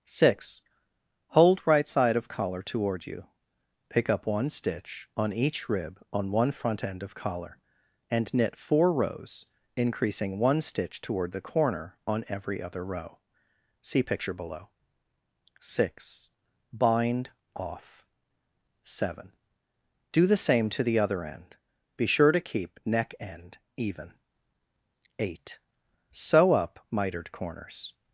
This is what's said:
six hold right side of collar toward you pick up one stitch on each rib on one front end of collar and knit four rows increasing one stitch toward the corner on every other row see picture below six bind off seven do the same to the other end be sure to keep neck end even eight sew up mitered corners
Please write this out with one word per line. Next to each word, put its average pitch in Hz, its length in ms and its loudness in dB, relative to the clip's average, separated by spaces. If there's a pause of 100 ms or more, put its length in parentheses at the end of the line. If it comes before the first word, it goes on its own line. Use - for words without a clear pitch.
six - 580 2 (640)
hold 180 360 6
right 151 220 4
side 120 300 2
of 117 120 -2
collar 92 360 -4
toward 101 420 -2
you 90 220 -12 (600)
pick - 220 0
up 101 160 0
one 110 240 -2
stitch - 680 -4
on 107 160 0
each 123 380 -2
rib 90 320 -4 (100)
on 98 200 -2
one 117 180 2
front 110 340 -4
end 95 200 -8
of 98 100 -10
collar 87 460 -8 (500)
and 117 240 0
knit 117 220 2
four 165 360 2
rows - 540 -4 (300)
increasing 107 640 -2
one 139 200 2
stitch - 420 -2
toward 92 280 -2
the 92 120 -8
corner 98 560 -2 (100)
on 110 200 -2
every 101 320 -6
other 90 240 -8
row 87 360 -8 (600)
see - 220 0
picture - 320 -4
below 85 360 -12 (920)
six - 720 -2 (440)
bind 117 560 0 (240)
off - 520 -12 (760)
seven - 520 -4 (760)
do 170 140 6
the 202 100 4
same 117 340 4
to - 120 -4
the 113 160 2
other 98 260 0
end 76 340 -14 (380)
be 113 120 -2
sure 151 240 6
to 135 80 0
keep - 440 -6
neck 113 360 0
end 87 380 -14 (180)
even 95 380 -8 (1040)
eight 92 400 -6 (500)
sew 170 440 6
up 90 260 0 (120)
mitered 95 380 -2
corners - 640 -10 (200)